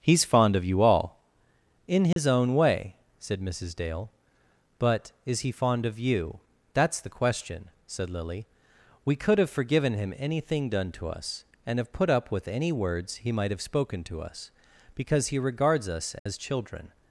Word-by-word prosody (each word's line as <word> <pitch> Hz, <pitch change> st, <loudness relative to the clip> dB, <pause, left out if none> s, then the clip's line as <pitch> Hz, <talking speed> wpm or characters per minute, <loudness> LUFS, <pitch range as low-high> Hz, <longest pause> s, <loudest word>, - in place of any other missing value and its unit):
"He's 165 Hz, +1 st, +7 dB
fond 110 Hz, -7 st, +6 dB
of 90 Hz, -2 st, 0 dB
you 95 Hz, +2 st, +2 dB
all, 115 Hz, -, +5 dB, 0.7 s
in 185 Hz, +1 st, +4 dB
his 170 Hz, -2 st, +2 dB
own 125 Hz, -1 st, +4 dB
way," 145 Hz, -, +3 dB, 0.2 s
said 105 Hz, -2 st, -5 dB
Missus 90 Hz, -2 st, -7 dB
Dale. 85 Hz, +6 st, -6 dB, 0.7 s
"But 115 Hz, -3 st, +1 dB, 0.2 s
is 125 Hz, -3 st, 0 dB
he 130 Hz, -, -2 dB
fond 125 Hz, -1 st, 0 dB
of 115 Hz, -1 st, -4 dB
you? 120 Hz, -9 st, -1 dB, 0.3 s
that's -, -, +3 dB
the -, -, -12 dB
question," 125 Hz, -5 st, -2 dB, 0.2 s
said 95 Hz, -2 st, -6 dB
Lily. 90 Hz, +4 st, -8 dB, 0.6 s
"We 140 Hz, -, +3 dB
could 210 Hz, +9 st, +3 dB
have 190 Hz, -8 st, +4 dB
forgiven 140 Hz, -1 st, +2 dB
him 100 Hz, -3 st, -4 dB
anything 150 Hz, -1 st, -2 dB
done 95 Hz, -4 st, -1 dB
to -, -, -9 dB
us, -, -, -7 dB, 0.2 s
and 115 Hz, +1 st, -1 dB
have 120 Hz, -1 st, -3 dB
put 190 Hz, -2 st, +1 dB
up 120 Hz, -3 st, +2 dB
with 100 Hz, -3 st, -4 dB
any 155 Hz, +9 st, -1 dB
words 90 Hz, -, -3 dB
he 120 Hz, +1 st, -4 dB
might 105 Hz, -3 st, -1 dB
have 95 Hz, -4 st, -5 dB
spoken 130 Hz, -, -2 dB
to -, -, -9 dB
us, -, -, -12 dB, 0.5 s
because 135 Hz, 0 st, +1 dB
he 140 Hz, -, -2 dB
regards 135 Hz, 0 st, +2 dB
us 80 Hz, -2 st, -5 dB
as 100 Hz, -2 st, -7 dB
children. 130 Hz, -3 st, -7 dB
120 Hz, 180 wpm, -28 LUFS, 100-140 Hz, 0.7 s, He's